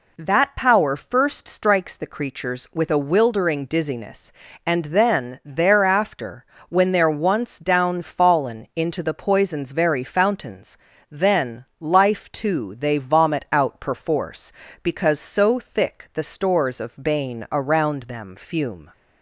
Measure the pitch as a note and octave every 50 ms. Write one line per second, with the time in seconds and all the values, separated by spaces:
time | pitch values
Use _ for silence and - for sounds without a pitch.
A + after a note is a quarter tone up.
0 | _ _ _ - D#3+ E3 G3 A#3 C#4 - _ - B3 B3+ A#3+ G3+ D#3+ C#3 C#3 C#3+
1 | - _ - B3+ C#4 C#4+ - - - - - - - G#3+ G3+ F#3+ F3+ - - -
2 | - - - - D3 C3+ _ - - B2+ B2 B2 - - _ D#3+ D#3+ - D#3 C#3+
3 | C#3 C#3 E3+ G#3 A3+ A#3+ G#3 G#3 F3+ F3 D3+ C#3+ C#3 - D#3+ E3 D#3 C#3+ C3 A#2
4 | A2 - - - - - _ - - - - - _ E3+ F3 F3 D3+ D3 D#3 G3
5 | A3+ A#3+ G3 C#3 B2 B2 B2+ - _ C#3+ C3+ D3 E3+ F#3+ G#3 G#3 G3 F#3 F#3+ G3+
6 | G#3+ - - - A2+ F#2+ F2 - _ _ _ - - _ E3+ F3+ F#3 F#3 F#3 F3+
7 | E3 D#3+ D3+ D3 D#3 F#3 G3+ A3+ A#3+ - - - - F#3 F3+ F3+ F3+ F3+ F3+ F3
8 | E3 - - - F3+ F3+ F3 D#3+ C#3 B2 A2+ A2 G#2+ _ _ E3 E3 E3+ E3 -
9 | D3+ E3 - - - G#3 G3 G3 G3 F#3 D#3+ D3 C#3 B2+ C3+ D#3+ E3+ E3+ D3+ B2+
10 | C3 - - F3+ F#3 G3+ G#3 - - B2 F#2+ F#2 - - - _ _ _ _ _
11 | _ _ D3+ C#3+ F3+ G3+ G3+ F3 C3+ A#2+ A2+ A#2 - _ _ _ D#3+ D3+ F3 F#3
12 | G3 G#3 G#3+ - - - - - - G#3 F#3 D3 A2 F#2+ G#2 A#2+ C#3 D3 D3 D3
13 | C3 B2+ D3+ D#3+ D#3+ D#3 D3+ C#3 - _ - D3 C#3 B2 _ _ - C#3+ B2+ -
14 | - - D#3 C3+ F#2 - - - - - _ - - - - _ _ E3+ D#3+ -
15 | G3 D#3 D3+ C#3+ - - - G#3 G3+ G#3+ B3 B3+ - - _ A3 F#3 - _ _
16 | - _ _ - D3+ - - - G3 F#3+ F#3 E3 C#3 B2+ B2 - A2 - - -
17 | C3+ D#3 D3+ D3+ C#3 B2+ A#2+ A2+ A2 - - D3 C3 C3+ D#3 D#3+ D#3 D3+ D3 C#3
18 | B2 A#2+ B2 A#2 G#2+ F#2+ F#2 - - - - D#3+ D3 B2 G2 E2+ D2+ - _ _
19 | _ _ _ _